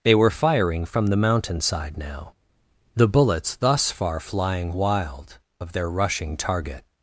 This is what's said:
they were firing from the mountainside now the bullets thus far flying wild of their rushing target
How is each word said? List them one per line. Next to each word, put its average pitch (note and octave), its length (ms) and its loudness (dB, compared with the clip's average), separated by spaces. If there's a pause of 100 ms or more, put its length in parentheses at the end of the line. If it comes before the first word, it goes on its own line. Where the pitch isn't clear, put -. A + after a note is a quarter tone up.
they A2+ 120 6
were A2 160 6
firing F#2 540 0
from G#2+ 220 -2
the G2+ 100 2
mountainside F2 800 -2
now C#2+ 360 -10 (640)
the A#2 120 6
bullets G#2 480 2
thus C#3 360 0
far E2 280 -2
flying F#2 560 -2
wild F#2+ 680 -2 (200)
of E2 140 -10
their F2 180 -2
rushing F2 460 -2
target D#2 480 -4 (180)